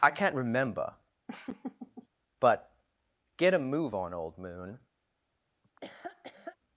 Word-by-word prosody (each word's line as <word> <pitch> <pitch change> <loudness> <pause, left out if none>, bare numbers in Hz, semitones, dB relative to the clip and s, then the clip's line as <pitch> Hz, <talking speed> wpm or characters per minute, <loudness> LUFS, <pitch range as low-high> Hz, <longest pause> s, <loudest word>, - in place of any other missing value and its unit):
"I 145 - +11
can't 190 +4 +1
remember; 125 -3 -1 1.5
but - - +4 0.6
get 185 +2 +6
a 185 - +5
move 140 -2 -2
on, 90 -2 -4
old 80 -1 -9
moon. 90 +5 -13
125 Hz, 90 wpm, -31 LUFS, 90-145 Hz, 1.5 s, I